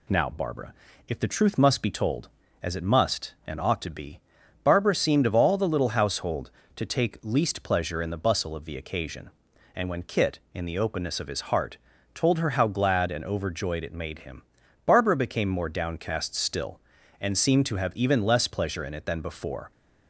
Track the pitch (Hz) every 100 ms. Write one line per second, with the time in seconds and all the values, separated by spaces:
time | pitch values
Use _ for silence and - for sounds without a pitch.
0 | - 95 67 73 62 58 - - - -
1 | - 117 107 - 214 165 139 - 107 -
2 | 90 64 - _ _ _ 90 90 90 127
3 | 90 - - _ - 80 101 120 87 76
4 | 71 82 _ _ _ _ 139 185 202 175
5 | 156 147 120 110 143 190 190 151 127 113
6 | 104 - 87 76 65 _ _ - 107 -
7 | 120 - 107 127 165 - - 92 82 82
8 | 82 82 113 113 82 78 80 67 - 92
9 | 76 - - _ _ _ _ - 90 87
10 | 90 - 104 - _ 92 87 85 110 90
11 | 87 - 76 69 - 107 67 - _ _
12 | _ - 165 165 165 127 113 98 98 92
13 | 90 76 80 101 95 85 95 85 80 82
14 | 80 78 67 67 _ _ _ _ - 214
15 | 226 151 123 120 98 92 82 85 82 82
16 | - 80 - - - 90 55 - _ _
17 | _ _ 101 98 - 135 135 98 92 82
18 | 127 135 101 120 - - 80 87 69 73
19 | - 82 73 - 85 60 - _ _ _